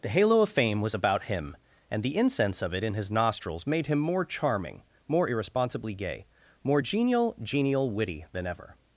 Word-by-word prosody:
The - - -5
halo 215 +4 +6
of 210 - +4
fame 115 - +2
was 110 0 0
about 105 - +1
him, 75 -1 -5 0.3
and 105 +1 -2
the 130 +7 -2
incense 225 - +2
of 90 - -3
it 95 - -2
in 110 -2 -1
his 105 -1 -4
nostrils 105 -7 0
made 155 0 0
him 150 -1 +2
more 175 +5 +1
charming, 130 - -3 0.2
more 165 +2 +2
irresponsibly 115 0 -2
gay, 95 0 -7 0.4
more 145 +2 +4
genial 235 - +2
genial 135 +2 +1
witty 100 -8 -4
than 90 0 -6
ever. 90 -2 -9
120 Hz, 185 wpm, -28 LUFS, 105-160 Hz, 0.4 s, halo